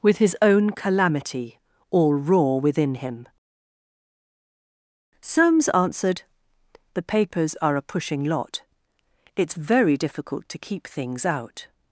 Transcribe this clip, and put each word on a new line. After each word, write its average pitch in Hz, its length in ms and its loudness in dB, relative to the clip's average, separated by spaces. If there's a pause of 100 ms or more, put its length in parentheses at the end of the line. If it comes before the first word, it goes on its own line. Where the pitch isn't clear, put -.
With 208 160 4
his 208 240 2
own 208 300 4
calamity 160 880 -2 (320)
all 156 240 4
raw 143 400 2
within 139 400 0
him, 123 340 -10 (1900)
Soames 320 500 2
answered: 185 520 0 (720)
"The 180 80 -4
papers 180 600 -2
are 147 140 2
a 139 60 -2
pushing 143 420 -6
lot; 151 380 -4 (760)
it's 175 200 -2
very 170 420 2
difficult - 520 -6
to - 100 -14
keep - 260 -10
things 127 400 -8
out. 139 420 -6 (240)